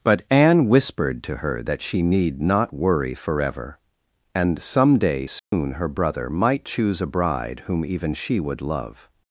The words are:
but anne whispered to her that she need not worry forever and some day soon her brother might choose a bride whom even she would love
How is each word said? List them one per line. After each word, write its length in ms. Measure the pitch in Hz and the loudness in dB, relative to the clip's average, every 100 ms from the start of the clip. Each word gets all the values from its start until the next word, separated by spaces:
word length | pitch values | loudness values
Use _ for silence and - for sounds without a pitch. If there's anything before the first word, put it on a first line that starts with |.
but 200 | - 104 - | 4 2 4
anne 360 | 135 156 170 117 | 4 6 4 6
whispered 540 | 131 - - 71 62 | 4 2 -2 -4 -4
to 140 | - 71 | -8 -6
her 240 | 73 60 | -4 -4
that 180 | 57 71 | -4 -6
she 200 | - 95 | -4 0
need 400 | 85 95 85 67 | 2 2 0 0
not 340 | 82 101 117 | 0 2 0
worry 400 | 69 90 80 65 | -2 0 2 0
forever 640 | 64 - 76 69 65 62 - _ _ _ _ _ | -6 -4 -2 -2 -4 -14 -16 _ _ _ _ _
and 280 | 95 90 82 | 0 0 0
some 360 | - 135 139 131 | -2 4 6 6
day 300 | 92 67 | 4 0
soon 480 | 67 - _ 92 69 | -4 -8 _ -2 -2
her 160 | 69 85 | -4 -4
brother 400 | 71 82 65 62 | -2 -2 -2 -6
might 360 | 80 113 139 | 0 0 0
choose 360 | - - 107 90 | -4 -2 0 0
a 60 | 85 | -2
bride 560 | 90 87 65 58 64 - | 0 0 -2 -6 -10 -4
whom 180 | 87 | -4
even 280 | 78 90 82 | -2 -4 -4
she 260 | 73 - 113 | -4 -2 -2
would 220 | 71 65 | -2 -4
love 480 | 69 76 57 57 _ _ _ | -4 -4 -6 -14 _ _ _